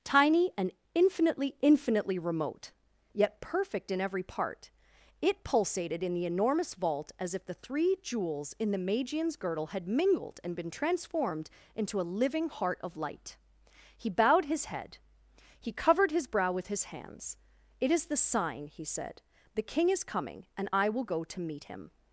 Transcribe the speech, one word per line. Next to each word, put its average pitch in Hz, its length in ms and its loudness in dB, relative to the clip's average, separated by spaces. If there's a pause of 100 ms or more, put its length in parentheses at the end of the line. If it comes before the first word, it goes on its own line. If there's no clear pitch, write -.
Tiny 311 540 6
and 190 140 0 (240)
infinitely 330 680 4
infinitely 226 560 4
remote, 160 540 -4 (420)
yet 202 260 2
perfect - 520 -4
in 185 100 0
every 190 220 -2
part, - 480 -6 (500)
it 370 220 0
pulsated 180 580 0
in 180 140 -2
the 175 100 -2
enormous 226 480 0
vault 160 460 -4
as 180 160 -4
if 190 100 -8
the 180 80 -8
three 330 480 0
jewels 165 560 -4
in 214 140 0
the 196 80 0
Magian's 269 560 -2
girdle 160 320 -4
had 180 200 -6
mingled 277 560 2
and 175 120 -4
been 165 160 -6
transformed 294 800 -2 (240)
into 208 260 -2
a 175 100 -2
living 277 380 0
heart 180 320 -2
of 165 160 -8
light. - 400 -8 (580)
He - 140 -6
bowed 233 360 6
his 294 200 -2
head. - 320 -10 (600)
He 233 120 -6
covered 330 380 4
his 302 160 0
brow 185 260 0
with 180 160 -4
his 202 180 -4
hands. - 520 -14 (420)
"It 262 120 2
is 330 160 2
the 294 100 -4
sign," 147 480 -2
he 151 180 -12
said. - 380 -8 (320)
"The 220 80 -2
King 339 280 0
is 381 140 0
coming, 117 440 -6 (100)
and 196 140 -4
I 196 180 2
will 233 140 -2
go 165 220 -4
to - 160 -10
meet 156 240 -6
him." 95 260 -14 (220)